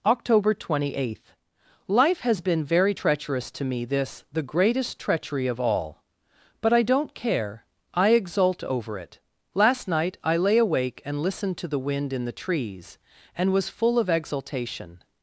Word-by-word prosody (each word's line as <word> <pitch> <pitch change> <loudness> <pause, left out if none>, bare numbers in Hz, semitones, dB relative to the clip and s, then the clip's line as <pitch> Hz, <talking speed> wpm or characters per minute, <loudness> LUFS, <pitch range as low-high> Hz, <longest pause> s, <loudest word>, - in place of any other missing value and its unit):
October 215 -1 +4
twenty 145 -6 -2
eighth. 125 -5 -6 0.5
Life 265 - +4
has 230 -7 +1
been 170 -3 0
very 180 +7 +3
treacherous 145 -7 -1
to 140 - -6
me 125 -2 -3
this, 135 +1 -3
the 160 +2 -2
greatest 210 - +1
treachery 140 -5 -2
of 125 0 -3
all. 80 -10 -2 0.6
But 225 +1 +3
I 235 0 +6
don't 260 +6 +1
care. 110 - -3 0.3
I 190 +5 +4
exult 185 -4 +3
over 115 -5 -4
it. 90 -3 -13 0.4
Last 220 +2 +4
night 165 +2 0
I 165 +1 +2
lay 200 +6 +3
awake 130 - +1
and 145 +1 -4
listened 190 +1 -2
to 175 - -6
the 145 -4 -2
wind 140 0 -3
in 125 -2 -2
the 120 0 -4
trees 115 - -5 0.4
and 185 +2 +1
was 195 0 +1
full 235 +1 +1
of 220 - +1
exultation. 135 - -4
165 Hz, 165 wpm, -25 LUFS, 130-205 Hz, 0.6 s, I